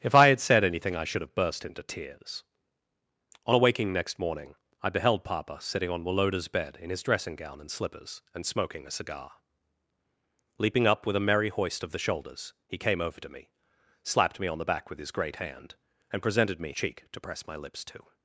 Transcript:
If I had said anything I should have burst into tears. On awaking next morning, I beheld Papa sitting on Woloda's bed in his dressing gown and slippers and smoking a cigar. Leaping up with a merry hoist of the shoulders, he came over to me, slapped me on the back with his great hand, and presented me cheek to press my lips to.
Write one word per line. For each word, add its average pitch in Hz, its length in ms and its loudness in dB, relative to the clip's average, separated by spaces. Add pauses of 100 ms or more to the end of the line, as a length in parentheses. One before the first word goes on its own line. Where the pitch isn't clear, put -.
If 123 140 2
I 143 140 12
had 131 100 6
said 113 240 6
anything 87 320 0
I 80 80 -2
should 82 180 -4
have - 140 -12
burst 87 280 0
into 85 200 -10
tears. - 600 -12 (1000)
On 120 100 6
awaking 120 380 4
next 90 260 -2
morning, 76 380 -4 (260)
I 98 80 -2
beheld 101 360 2
Papa 78 340 -6
sitting 90 300 -4
on 85 160 -4
Woloda's 95 420 0
bed 76 340 -6
in 85 80 -12
his 92 140 -6
dressing 98 320 -2
gown 73 240 -12
and 73 100 -16
slippers - 520 -10 (120)
and 85 120 -10
smoking 78 420 -6
a - 40 -14
cigar. 73 420 -12 (1200)
Leaping 110 300 2
up 107 180 4
with 101 120 0
a 101 80 2
merry 104 240 4
hoist 95 340 -2
of 87 80 -10
the - 80 -6
shoulders, - 540 -6 (120)
he - 120 -12
came 98 240 0
over 85 180 -4
to 78 100 -14
me, 67 200 -18 (540)
slapped - 360 0
me 95 80 -2
on 80 120 -4
the 82 60 -6
back 80 240 -4
with 76 100 -12
his 73 120 -12
great 78 260 -4
hand, 73 380 -12 (380)
and 98 100 -4
presented 101 380 2
me 78 100 -6
cheek - 400 -6
to - 80 -14
press - 280 -10
my 80 80 -10
lips 73 300 -12
to. - 260 -18 (140)